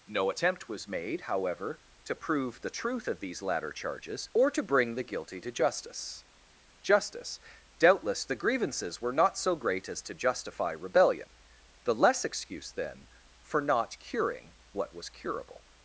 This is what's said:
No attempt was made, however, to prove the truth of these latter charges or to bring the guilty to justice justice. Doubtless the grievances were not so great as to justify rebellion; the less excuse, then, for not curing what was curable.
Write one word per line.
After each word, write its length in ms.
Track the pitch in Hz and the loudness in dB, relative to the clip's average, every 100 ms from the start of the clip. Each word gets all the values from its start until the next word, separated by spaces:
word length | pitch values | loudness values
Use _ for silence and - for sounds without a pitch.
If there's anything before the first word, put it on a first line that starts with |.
| - | -2
No 220 | 107 156 | 2 2
attempt 380 | - 170 185 - | 2 0 0 -8
was 200 | 101 - | -10 -6
made, 340 | 92 87 143 | -6 -4 -6
however, 600 | - 98 92 85 101 156 - - | -2 0 0 -2 -6 -8 -16 -20
to 100 | - | -8
prove 460 | - - 151 127 - | -8 -2 -2 -2 -6
the 100 | 98 | -8
truth 400 | - 233 254 170 | -6 -4 -4 -4
of 120 | 98 | -4
these 220 | 95 87 | -6 -6
latter 300 | 95 82 76 | -2 -2 -2
charges 580 | - 82 69 78 117 - | -6 -6 -6 -8 -10 0
or 160 | 220 277 | 4 4
to 120 | - | 2
bring 320 | 202 135 117 | 4 4 4
the 80 | 117 | -2
guilty 380 | 120 92 80 95 | -4 -6 -6 -8
to 120 | 107 | -8
justice 720 | 120 151 - - - - - - - _ - _ - | 2 2 2 -10 -12 -12 -14 -20 -20 _ -20 _ -10
justice. 580 | - 202 - - - - - - - - | 4 4 4 -10 -12 -14 -16 -20 -20 6
Doubtless 440 | 165 190 107 98 | 6 8 2 -4
the 120 | - 127 | -4 0
grievances 680 | 185 254 214 - 90 82 | 0 2 -2 -2 -6 -4
were 100 | 120 | -2
not 240 | 139 175 - | 4 4 4
so 200 | 185 165 | 0 0
great 320 | 113 95 - | 0 0 -4
as 140 | 87 | -10
to 120 | - | -10
justify 580 | 92 123 120 104 - 90 | 0 0 0 -8 -4 -2
rebellion; 580 | 80 92 175 160 85 - - - - - - | -2 2 6 6 4 -6 -20 -20 -20 -20 -6
the 100 | - | -2
less 300 | 110 196 262 - | 4 4 4 -4
excuse, 440 | - - 82 - | -8 -10 -12 -10
then, 380 | - 76 65 69 - - - | -6 -6 -8 -20 -20 -20 -20
for 220 | - 156 | -4 -2
not 360 | 143 123 - - | 2 0 0 -8
curing 560 | - 240 127 67 151 - - | -8 -2 -2 -4 -14 -20 -10
what 220 | - - | -6 -6
was 140 | 87 - | -6 -14
curable. 560 | - 165 107 - - - - | -10 -8 -8 -10 -20 -20 -20